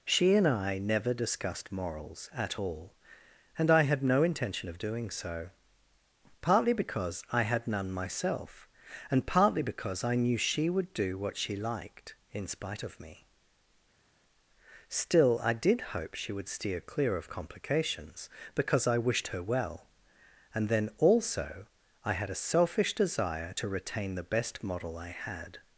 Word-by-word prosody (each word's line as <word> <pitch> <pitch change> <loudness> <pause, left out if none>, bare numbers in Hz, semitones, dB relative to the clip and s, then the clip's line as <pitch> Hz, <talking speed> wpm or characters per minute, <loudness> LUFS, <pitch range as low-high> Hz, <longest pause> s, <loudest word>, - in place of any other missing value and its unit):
She 185 +2 +6
and 205 -4 +7
I 100 -8 0
never 110 +4 +1
discussed 120 -4 -3
morals 85 -6 -7
at - - -3
all, - - -6 0.6
and 160 0 +2
I 160 -1 +9
had 140 -1 +1
no 130 +3 +5
intention 150 - -1
of 85 +1 -11
doing 110 +1 -4
so, 85 -3 -6 0.9
partly 215 +7 +5
because 90 - -3
I 120 -1 +3
had 115 +2 -1
none 100 -4 -2
myself, 95 0 -4 0.4
and 130 -1 +3
partly 185 -3 +5
because 95 - -4
I 120 0 +1
knew 120 -1 +2
she 155 +8 +2
would 185 0 -1
do 95 -3 -2
what 100 +1 -5
she 105 - -2
liked 110 -1 -7 0.2
in - - -7
spite - - -6
of - - -9
me. - - -18 1.6
Still 120 -2 +5
I 115 +1 +2
did 200 - +3
hope - - -7
she 110 - -5
would 100 -1 -7
steer 95 -4 -3
clear - - -1
of - - -7
complications, 155 +3 -4 0.2
because - - +2
I 120 -1 +3
wished 120 0 +1
her 90 - -5
well, 120 +6 -3 0.7
and 110 -1 -1
then 110 -1 +2
also 220 +7 +3 0.4
I - - 0
had - - -4
a - - -6
selfish 175 +5 +3
desire 90 - -1
to 110 - -2
retain 95 0 -4
the 90 - -5
best 115 +5 -2
model 85 -4 -6
I 85 +1 -10
had. 85 - -9
115 Hz, 155 wpm, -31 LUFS, 95-150 Hz, 1.6 s, I